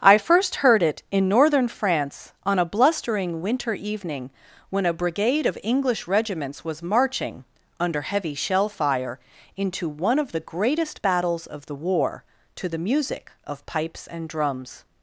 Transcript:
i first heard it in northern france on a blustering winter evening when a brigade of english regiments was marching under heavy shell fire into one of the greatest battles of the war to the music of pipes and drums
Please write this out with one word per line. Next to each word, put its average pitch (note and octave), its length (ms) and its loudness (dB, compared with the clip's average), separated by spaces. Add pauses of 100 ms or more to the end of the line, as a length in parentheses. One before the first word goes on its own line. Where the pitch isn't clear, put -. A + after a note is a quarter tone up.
i G3+ 140 8
first F4 380 2
heard A#3 260 6
it D#3 300 0
in F#3+ 180 2
northern C4 380 4
france E3 680 -2 (100)
on G3 140 2
a F3+ 80 2
blustering G3+ 800 2
winter A#3 320 -2
evening E3 560 -6 (400)
when G3 160 0
a E3+ 100 0
brigade G3+ 480 0
of G3+ 160 0
english B3+ 460 0
regiments F3 580 -2
was D#3+ 160 -6
marching F3 640 -2 (340)
under E3 220 -2
heavy G3 320 -4
shell F#3+ 340 0
fire C3 520 -2 (360)
into F#3+ 320 -4
one E3 300 0
of D4 140 -2
the E3 80 -4
greatest C4+ 640 -2
battles F3+ 460 0
of D3 180 -12
the D3 100 -6
war D3 480 0 (320)
to F3+ 140 -6
the D#3+ 80 -4
music A#3 560 -2 (120)
of - 200 -10
pipes D#3+ 420 -6
and E3 220 -8
drums C#3 560 -6 (180)